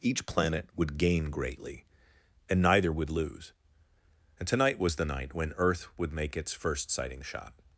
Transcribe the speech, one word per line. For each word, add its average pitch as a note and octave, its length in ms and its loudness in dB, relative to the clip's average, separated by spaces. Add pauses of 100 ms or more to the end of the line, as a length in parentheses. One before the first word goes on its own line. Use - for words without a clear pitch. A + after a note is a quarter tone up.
Each C3 240 0
planet D#2+ 500 0
would D2+ 200 0
gain E2 340 2
greatly, C2 540 -8 (640)
and F#2 140 4
neither F2+ 280 6
would D#2 200 -2
lose. D#2 420 -4 (880)
And F#2 100 -6
tonight C3 320 4
was F2 160 2
the E2 80 0
night C#2 320 -4
when D#2+ 220 -2
Earth F2+ 320 2 (100)
would D#2+ 140 -2
make D2+ 240 -4
its D#2 160 -6
first - 360 -4
sighting C2 340 -6
shot. - 360 -12 (180)